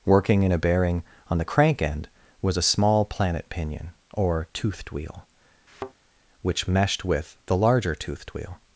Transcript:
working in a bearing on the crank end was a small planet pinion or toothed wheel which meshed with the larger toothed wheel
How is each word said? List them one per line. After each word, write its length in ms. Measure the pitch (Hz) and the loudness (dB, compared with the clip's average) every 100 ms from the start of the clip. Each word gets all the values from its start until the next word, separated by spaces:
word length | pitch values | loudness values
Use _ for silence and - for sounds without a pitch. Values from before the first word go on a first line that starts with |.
working 360 | 98 98 95 101 | 6 4 6 4
in 80 | 95 | 4
a 60 | 87 | 2
bearing 460 | 85 87 90 87 - - - | 2 2 2 0 -6 -20 -2
on 80 | 85 | -2
the 80 | |
crank 380 | 82 - 156 147 | 0 2 2 2
end 260 | 76 78 110 _ _ _ | -2 -4 -10 _ _ _
was 160 | 95 87 | -2 0
a 60 | |
small 420 | - - 104 107 | 0 0 2 2
planet 460 | 104 - 95 82 - | 0 -2 -2 -2 -6
pinion 420 | - 78 73 80 - _ | -6 -6 -6 -12 -16 _
or 340 | - 92 82 80 | -2 0 0 -4
toothed 380 | - 113 - - | -6 -6 -6 -10
wheel 360 | 76 78 - - _ _ _ _ - 392 _ _ _ _ _ | -10 -10 -14 -20 _ _ _ _ -16 -16 _ _ _ _ _
which 260 | 92 - - | -4 -4 0
meshed 380 | 92 98 - 92 | 0 0 -2 -2
with 320 | 76 - - | -2 -4 -18
the 120 | - 92 | -2 2
larger 360 | 110 127 90 | 4 2 0
toothed 400 | 76 - 71 - | -4 -8 -10 -10
wheel 280 | 78 78 87 _ | -12 -12 -16 _